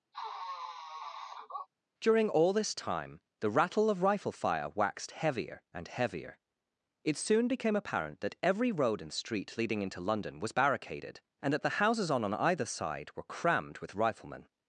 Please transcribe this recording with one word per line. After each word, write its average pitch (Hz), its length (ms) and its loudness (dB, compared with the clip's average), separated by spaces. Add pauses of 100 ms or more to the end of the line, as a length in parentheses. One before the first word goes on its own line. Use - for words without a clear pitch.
(2000)
"During 220 300 4
all 170 240 6
this 208 220 0
time 76 460 -4 (180)
the 107 100 2
rattle 175 400 4
of 185 140 0
rifle 190 280 2
fire 80 380 0
waxed - 440 -2
heavier 131 520 -2 (100)
and 87 140 -8
heavier. 92 520 -4 (640)
It 156 120 0
soon 226 300 4
became 226 300 0
apparent 80 440 -2
that - 220 -2
every 208 280 2
road 120 300 2
and 80 120 -10
street - 440 -4
leading 110 260 0
into 95 180 -4
London 95 380 -2
was 107 140 -4
barricaded 113 680 0 (220)
and 143 100 2
that 147 100 0
the 147 220 0
houses 220 260 2
on 127 140 2
on 101 100 2
either 147 320 2
side 76 500 -6
were - 80 -10
crammed 110 540 0
with - 160 -10
riflemen. 87 520 -2 (220)